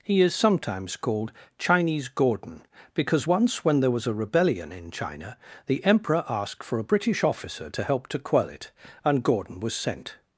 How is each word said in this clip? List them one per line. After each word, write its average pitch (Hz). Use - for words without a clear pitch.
He 196
is 180
sometimes 101
called 110
'Chinese 165
Gordon,' 107
because 151
once, 196
when 147
there 127
was 120
a 110
rebellion 107
in 85
China, 76
the -
Emperor 190
asked 101
for -
a 113
British 208
officer -
to -
help 131
to 135
quell 107
it, -
and 139
Gordon 95
was 113
sent. -